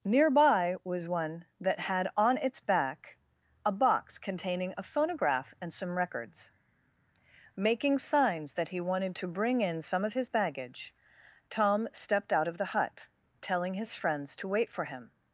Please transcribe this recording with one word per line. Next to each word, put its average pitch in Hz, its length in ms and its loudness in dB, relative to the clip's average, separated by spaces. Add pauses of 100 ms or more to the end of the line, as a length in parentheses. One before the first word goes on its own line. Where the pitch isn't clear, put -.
Nearby 247 800 6
was 180 240 -4
one 165 380 -2 (140)
that 190 200 0
had 185 380 -2
on 233 200 4
its - 220 -2
back 156 580 -2 (480)
a 208 80 2
box 208 440 2
containing 185 600 -4
a 196 40 -8
phonograph 190 760 0
and 170 140 -6
some 180 240 -4
records. - 560 -4 (1000)
Making 233 440 2
signs 185 560 2
that 170 160 -2
he 185 100 -4
wanted 185 360 -2
to 185 120 -4
bring 220 320 0
in 170 220 0
some 185 240 0
of 214 80 -4
his 254 160 -2
baggage, 139 640 -4 (560)
Tom 208 420 2
stepped - 400 0
out 160 160 4
of 170 80 -6
the 190 160 -4
hut, - 360 -2 (340)
telling 185 320 -2
his 220 200 -4
friends 147 440 -2
to 196 100 -8
wait 208 220 0
for - 160 -4
him. 123 260 -12 (220)